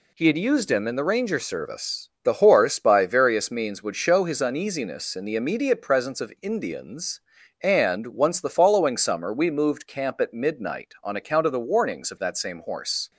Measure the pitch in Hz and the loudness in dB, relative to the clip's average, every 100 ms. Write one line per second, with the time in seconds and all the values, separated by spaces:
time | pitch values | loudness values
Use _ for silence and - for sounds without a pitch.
0 | _ _ 160 151 226 294 123 107 110 123 | _ _ 2 2 0 0 0 0 0 -2
1 | 151 233 240 147 - 87 73 - - - | -2 -2 -2 -4 -4 -6 -6 -10 -10 -10
2 | - _ 123 110 214 104 107 - 117 101 | -12 _ -2 6 8 8 6 2 6 6
3 | 92 123 127 110 - 117 110 98 104 98 | 4 4 4 2 -2 -6 -6 -6 -8 -4
4 | - 180 175 139 127 143 208 165 104 69 | 2 2 2 -2 -4 -4 -6 -6 -6 -8
5 | - 92 101 110 127 226 277 233 - 131 | -10 -8 -4 -2 -2 -2 0 -2 2 0
6 | 131 131 117 - 196 220 95 69 67 135 | 0 -8 -10 -8 -8 -6 -6 -8 -10 -12
7 | 180 - _ _ - _ 185 185 104 92 | -10 -12 _ _ -20 _ 0 2 2 -2
8 | 117 110 151 170 135 - 185 208 151 - | -6 0 0 2 -4 4 6 6 2 0
9 | - 85 87 117 170 147 151 143 - - | -2 -2 -4 -2 0 2 0 -2 -8 -6
10 | 135 120 120 117 139 143 92 64 - - | -6 -2 -4 0 -2 -2 -8 -8 -12 -12
11 | 101 101 - 156 160 127 120 214 175 78 | -8 -8 0 0 0 -2 0 0 0 -4
12 | - 92 92 - 98 85 92 80 - - | -10 -6 -6 -4 -8 -10 -10 -8 -6 -8
13 | - | -8